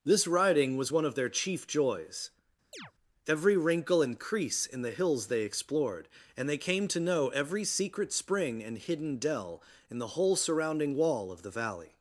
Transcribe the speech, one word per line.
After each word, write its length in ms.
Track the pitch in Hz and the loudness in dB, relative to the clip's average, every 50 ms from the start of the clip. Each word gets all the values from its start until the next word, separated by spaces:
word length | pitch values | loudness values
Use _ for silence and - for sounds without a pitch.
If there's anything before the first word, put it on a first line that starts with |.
| _ | _
This 220 | 143 202 202 - | 4 4 4 4
riding 520 | 170 170 175 190 196 165 147 139 131 131 | 2 4 4 6 6 6 6 4 4 2
was 140 | 131 135 127 | -2 -2 0
one 140 | 147 160 156 | 0 2 2
of 120 | 147 113 | 2 0
their 120 | 139 127 | 0 -2
chief 400 | 120 - - - 190 185 156 - | -2 -2 -2 -2 -2 -4 -4 -6
joys. 600 | - - 147 139 127 107 87 78 - - - - - _ _ _ _ _ _ _ _ - - 208 - _ _ _ _ _ _ _ | -2 0 2 2 2 0 -2 -6 -10 -12 -12 -12 -12 _ _ _ _ _ _ _ _ -18 -18 -18 -18 _ _ _ _ _ _ _
Every 300 | - 156 151 165 202 202 | -2 -2 4 4 4 4
wrinkle 460 | 185 156 165 170 170 147 - 180 170 | 4 4 2 2 0 2 2 4 4
and 160 | 147 123 117 - | 4 2 0 -8
crease 480 | - - 220 220 165 113 - - - | -6 -4 -2 -2 -2 -2 -2 -4 -4
in 160 | - - 127 | -6 -6 -6
the 80 | 123 117 | -6 -6
hills 380 | 104 - 185 175 147 123 107 - | -2 0 0 2 2 0 0 -2
they 120 | 123 113 | 0 0
explored, 680 | 107 104 - - - - 139 156 143 117 95 82 - _ - - - - _ | 0 -2 -4 -8 -6 -2 0 0 0 0 -2 -6 -12 _ -20 -20 -20 -16 _
and 100 | - 127 | -6 -2
they 120 | 143 147 131 | -2 -2 -2
came 280 | - 180 185 190 202 190 | 0 0 0 0 0 0
to 120 | - 175 | 0 0
know 280 | 165 175 180 160 139 123 | 0 2 2 2 2 2
every 360 | - 139 143 147 185 214 202 | 0 -2 -2 0 -2 -4 -2
secret 480 | - - - 196 185 - 208 202 - | -2 0 -2 -2 -2 -2 -4 -4 -2
spring 500 | - - - - 190 202 175 135 113 113 | -2 -6 -2 -2 0 0 0 -2 -2 -4
and 140 | 107 113 117 | -6 -8 -8
hidden 400 | 104 - - 170 147 156 156 139 | -8 -4 -4 -4 -2 -2 -4 -4
dell 460 | 117 135 151 151 117 95 87 85 - - - - - _ _ | -2 -2 -2 -2 -2 -4 -6 -10 -12 -14 -20 -20 -20 _ _
in 80 | 113 | -8
the 120 | 120 120 110 | -6 -6 -6
whole 280 | - 156 190 190 190 | 0 2 4 4 4
surrounding 580 | - - - 160 160 156 156 156 151 151 143 139 | 2 2 0 2 2 2 0 0 0 0 0 2
wall 380 | 139 160 165 143 113 98 92 | 2 2 2 2 0 -2 -6
of 80 | 90 85 | -8 -10
the 100 | 87 101 | -10 -8
valley. 440 | 95 113 117 110 98 85 82 78 _ _ | -4 -2 -2 -2 -4 -6 -10 -16 _ _